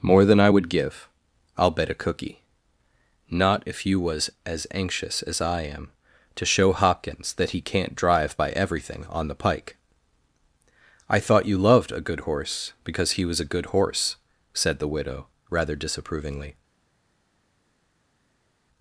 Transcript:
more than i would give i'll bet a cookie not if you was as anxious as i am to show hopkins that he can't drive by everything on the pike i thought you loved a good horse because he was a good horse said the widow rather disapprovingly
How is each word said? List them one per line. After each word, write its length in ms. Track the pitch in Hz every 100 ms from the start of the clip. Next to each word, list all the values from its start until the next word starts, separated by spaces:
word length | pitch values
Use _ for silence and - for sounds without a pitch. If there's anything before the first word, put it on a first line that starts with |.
more 240 | 87 95
than 140 | 98 104
i 100 | 101
would 220 | 101 85
give 400 | 90 67 - - _ _ _ _ -
i'll 140 | 90
bet 200 | 80 80
a 20 |
cookie 480 | 80 - 82 69 - _ _ _ _ _ _ _ _ _
not 340 | 85 95 104 -
if 200 | - 95
you 140 | 95
was 300 | 85 78 - _ -
as 200 | 82 -
anxious 500 | 98 92 - - -
as 180 | - -
i 220 | 85 85
am 280 | 76 73 - _ _ _ _ -
to 100 | -
show 260 | - 98
hopkins 640 | - 95 87 - - -
that 160 | - 87
he 100 | 90
can't 360 | - 98 90 -
drive 420 | 87 85 76 -
by 160 | 73
everything 560 | - 98 78 - - -
on 200 | 82 80
the 80 | 69
pike 400 | 101 78 - - _ _ _ _ _ _ _ _ _ _ _ _ -
i 100 | 104
thought 280 | - 107 104
you 100 | 95
loved 340 | 101 123 -
a 100 | 65
good 200 | 78 78
horse 520 | - 73 73 - - _
because 280 | - 85 85
he 140 | - 87
was 140 | 85
a 140 | 76
good 140 | 87 85
horse 500 | 98 92 - - - _ _ _
said 240 | - 85 71
the 100 | 76
widow 420 | 76 71 67 - _ _
rather 260 | 85 76 76
disapprovingly 800 | 76 - - 80 73 71 71 - _ _ _ _ _ _ _ _ _ _ _ _ _ _ _ _ _ _ _ _ _ _